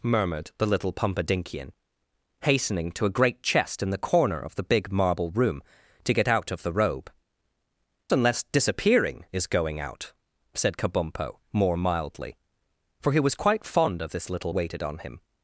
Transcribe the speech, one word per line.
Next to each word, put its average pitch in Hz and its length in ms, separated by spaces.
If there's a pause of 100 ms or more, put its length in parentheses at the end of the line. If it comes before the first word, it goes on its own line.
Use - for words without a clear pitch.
murmured 95 540
the 110 80
little 98 280
Pumperdinkian, 87 760 (720)
hastening 98 520
to - 120
a 101 60
great 123 320
chest - 400
in 95 60
the 95 80
corner 117 420
of - 160
the - 80
big 98 280
marble 90 400
room, 95 300 (420)
to 123 100
get 104 140
out 113 240
of 92 120
the 85 100
robe. 85 380 (1000)
"Unless 120 320
disappearing 139 880
is 92 140
going 80 320
out," - 340 (400)
said 101 240
Kabumpo 82 600 (120)
more 95 260
mildly, 82 600 (640)
for 143 100
he 151 80
was 139 140
quite 214 320
fond 101 380
of 82 80
this - 180
little 87 240
waited 85 340
on 76 160
him. 62 220 (220)